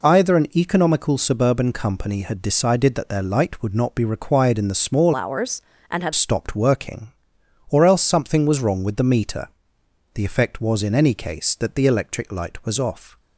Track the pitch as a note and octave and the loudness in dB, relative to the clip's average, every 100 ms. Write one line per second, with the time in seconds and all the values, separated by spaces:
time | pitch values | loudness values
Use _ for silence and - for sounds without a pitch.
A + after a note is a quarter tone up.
0 | D3 F#3 F#3 F3 D3 E3 F3 F#3+ E3+ D#3 | 6 4 6 2 2 0 2 2 4 2
1 | - C#3 - A#2 B2 B2 B2 - G#2+ F#2+ | 0 -2 0 2 2 2 -2 -2 -4 -2
2 | G2+ G2+ F#2+ G2+ G#2 - A#2+ A#2+ C3+ A#2+ | -4 -4 -6 -6 -4 -2 0 2 2 0
3 | - G2+ F#2+ G#2+ E3+ - A#2 G#2 A#2+ - | -6 -6 -2 0 -2 -4 -4 -2 -2 -2
4 | A2+ A2 - C#3 B2+ A2 G2+ F#2+ - C3+ | -2 -4 0 2 2 2 -2 -4 -2 2
5 | E3+ C3+ F#2+ C3+ B3+ - _ _ _ F3 | 2 2 -4 -6 -6 -8 _ _ _ -6
6 | F3 - - F#2+ - G#2+ A#2+ C#3 - - | -4 -4 -2 -2 -4 -2 0 0 -4 -14
7 | G#2+ _ _ _ _ _ - C#3+ E3+ F#3+ | -16 _ _ _ _ _ -2 4 6 4
8 | - E3+ C3+ D#3 D3 D3 A2+ F#2+ F#2+ G#2 | 2 0 0 0 2 2 0 0 -2 0
9 | B2+ B2 G#2 - - _ _ _ _ _ | 2 2 0 -8 -12 _ _ _ _ _
10 | _ - G2+ - A#2 - A2+ A2 G#2 A#2 | _ -6 -4 -2 -2 -2 -2 -2 0 2
11 | D3+ A2 F2+ D#2+ - - A#2 - C3+ A2+ | 2 0 -8 -8 -8 -4 -4 0 2 0
12 | - - - F#2 F2 - - A2 B2 - | -2 -10 -8 -8 -8 -8 -8 -4 -4 -6
13 | - _ _ | -20 _ _